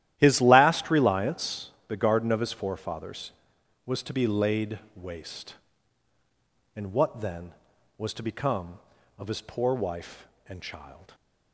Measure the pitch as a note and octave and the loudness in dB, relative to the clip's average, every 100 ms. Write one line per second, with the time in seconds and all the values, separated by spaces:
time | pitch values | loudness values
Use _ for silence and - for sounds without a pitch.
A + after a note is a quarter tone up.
0 | _ _ D3 B2+ B2 B2+ D3+ E3 - D#3 | _ _ 6 6 10 10 10 2 0 2
1 | A#2 F#2+ A2 F3 - - - _ _ G#2 | 4 2 -2 -4 -8 -10 -14 _ _ -2
2 | A2 A2 A2+ A2 A2+ - G2 F#2 - D#2+ | 2 2 2 -2 -2 -6 -6 -6 -8 -10
3 | F2+ - - _ _ _ _ _ - B2+ | -10 -14 -16 _ _ _ _ _ -8 -8
4 | - C3 A#2 G#2 G#2 A2 G#2+ G#2 - - | -4 -2 0 2 0 0 -4 -10 -14 -16
5 | F2+ E2+ D#2 - - - _ _ _ _ | -12 -12 -14 -16 -18 -20 _ _ _ _
6 | _ _ _ _ _ _ _ - G2 G#2+ | _ _ _ _ _ _ _ -12 -6 0
7 | D3+ A2+ G#2 F2 F2 - _ _ _ _ | -2 -2 -8 -8 -14 -20 _ _ _ _
8 | G#2+ - A2+ - C#3 G#2+ F2 F2+ _ _ | -10 -6 -8 -4 -4 -4 -6 -16 _ _
9 | _ - G2 G#2+ - - B2 C3 F#2+ F2 | _ -16 -10 -10 -8 -4 -2 -2 -4 -6
10 | - - - _ - F#2 - D#2+ C#2 C2+ | -12 -20 -20 _ -18 -14 -14 -16 -18 -20
11 | F2+ - _ _ _ | -20 -20 _ _ _